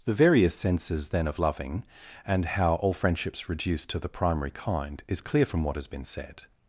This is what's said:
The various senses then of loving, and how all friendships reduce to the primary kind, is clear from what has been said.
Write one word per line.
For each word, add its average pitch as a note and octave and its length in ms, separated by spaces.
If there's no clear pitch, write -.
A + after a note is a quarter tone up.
The A#2 80
various A#2+ 420
senses F2 540
then E2 180
of D2 100
loving, D#2 460
and F#2 200
how E2+ 300
all F#2+ 180
friendships - 540
reduce E2+ 400
to - 120
the - 100
primary D#2 420
kind, D2 560
is - 140
clear D3 240
from E2 180
what C#2+ 120
has D2 120
been C2+ 180
said. C2+ 400